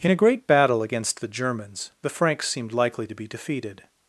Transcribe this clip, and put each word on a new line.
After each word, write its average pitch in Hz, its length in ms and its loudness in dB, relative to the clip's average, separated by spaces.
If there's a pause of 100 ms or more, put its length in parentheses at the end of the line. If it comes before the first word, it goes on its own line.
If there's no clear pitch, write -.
In 180 80 4
a 185 60 6
great 226 300 4
battle 131 360 6
against 113 380 -4
the 110 80 -6
Germans 107 640 -6 (100)
the 143 80 -6
Franks 156 400 0
seemed 113 240 -8
likely 120 340 0
to 104 80 -14
be 107 140 -12
defeated. 110 540 -8 (260)